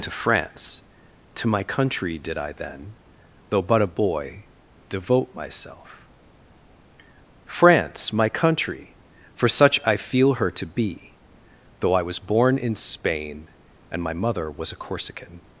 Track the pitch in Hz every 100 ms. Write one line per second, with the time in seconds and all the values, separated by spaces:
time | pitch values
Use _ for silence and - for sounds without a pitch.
0 | - - 120 107 73 - - - - -
1 | - - - - 117 104 98 - 135 -
2 | 90 82 80 76 76 73 76 71 85 110
3 | - - - - - 101 92 113 101 -
4 | 104 78 69 - - - _ - - 98
5 | 90 127 - 82 69 - - - - -
6 | - - - - - - - - - -
7 | - - - - - - 175 156 78 -
8 | - 107 113 - 165 156 - 65 - -
9 | - - - - 120 - 143 - - 104
10 | - 127 135 123 92 - 82 - 104 -
11 | - - - - - - - - 95 92
12 | 87 87 92 107 127 131 120 107 - -
13 | 92 80 76 76 78 - _ - - 90
14 | 82 82 113 95 78 76 80 - - 95
15 | - - - 85 - -